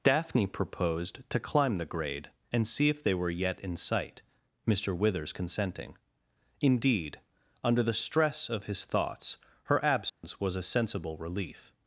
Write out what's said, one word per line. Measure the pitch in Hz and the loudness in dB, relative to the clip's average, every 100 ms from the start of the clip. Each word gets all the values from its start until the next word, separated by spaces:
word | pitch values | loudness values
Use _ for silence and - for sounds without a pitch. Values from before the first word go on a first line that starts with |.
Daphne | - 143 170 120 98 | 6 4 2 0 0
proposed | - 92 - 87 82 87 - - | 0 -4 0 0 0 -4 -8 -4
to | 117 | -4
climb | - 147 139 | 0 2 2
the | 95 | 0
grade | 80 82 73 71 - _ _ | -2 -4 -4 -6 -10 _ _
and | 120 110 | 0 0
see | - 147 | 2 0
if | 147 | 2
they | 104 | 0
were | 92 87 | 2 0
yet | 85 92 90 | 0 -2 -2
in | 95 87 | -6 -4
sight, | - 110 71 - _ _ _ _ - | -2 -2 -2 -12 _ _ _ _ 0
Mister | 101 - | 2 0
Withers | 87 107 90 76 | 2 2 2 -4
consenting. | - 87 - 95 - - - _ _ _ _ _ _ | -6 -4 -2 -2 -4 -12 -14 _ _ _ _ _ _
Indeed, | 143 127 135 107 76 - _ _ _ _ | 2 4 4 2 -2 -12 _ _ _ _
under | 120 120 | 2 4
the | 113 | 2
stress | 110 - 160 156 - - | 0 0 0 0 0 -4
of | 110 - | -4 -2
his | 101 - | -4 0
thoughts, | 104 76 - - - - _ | 0 0 -4 -10 -10 -16 _
her | - 143 | 0 2
absence | 147 131 101 _ - - | 2 0 -2 _ -14 -4
was | 98 | -2
a | 92 | -2
sensible | 90 123 113 95 82 80 | 0 0 0 -2 -6 -6
relief. | 82 95 85 - - _ | -4 -4 -4 -8 -20 _